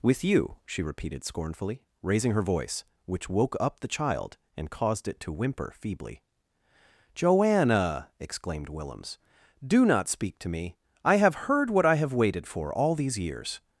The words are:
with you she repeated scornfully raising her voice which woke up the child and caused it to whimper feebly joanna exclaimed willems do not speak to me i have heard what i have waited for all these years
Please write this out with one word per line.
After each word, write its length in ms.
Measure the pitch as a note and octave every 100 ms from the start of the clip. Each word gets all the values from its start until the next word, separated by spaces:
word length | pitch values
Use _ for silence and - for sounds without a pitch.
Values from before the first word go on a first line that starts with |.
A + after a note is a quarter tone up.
with 220 | A#2+ C3
you 340 | F#3 F#3 C#2+ -
she 160 | - -
repeated 420 | D2+ C#2 D#2 C#2
scornfully 600 | - - D#2+ D#2+ G2 B2+ _ _
raising 300 | F#2 G#2+ A#2+
her 100 | G#2+
voice 420 | F#2+ E2+ A#1 - - _
which 240 | - F2+ -
woke 260 | F#2 C3 -
up 200 | C3+ -
the 80 | -
child 500 | - D3+ D#2 G1+ - _ -
and 120 | D#2
caused 380 | - A2+ A2 -
it 120 | -
to 100 | -
whimper 420 | D#2 B2+ C3 - -
feebly 440 | A2 F#2 A1+ - _ _ _ _ _ _ _ _ _
joanna 920 | - F3 F#3 G#3+ G#3 C3 G#2+ F2+ C#2+ - _
exclaimed 500 | D2 - F2+ D#2 D2
willems 480 | D#2 D2 G#1+ G1+ - _ _ _ _
do 200 | C3+ A3+
not 240 | A#3 A2+ F2+
speak 300 | - F#2+ -
to 100 | F2+
me 260 | E2 F2 - _ _
i 120 | D3+ G3+
have 280 | G3+ - -
heard 220 | C#4+ C4+
what 160 | G3
i 100 | D#3+
have 180 | D#3 D3
waited 320 | B2+ G#2+ F2+
for 280 | - - D2+
all 220 | G2 D3+
these 220 | D#3+ C3+ A2
years 440 | E2 B1+ - - _ _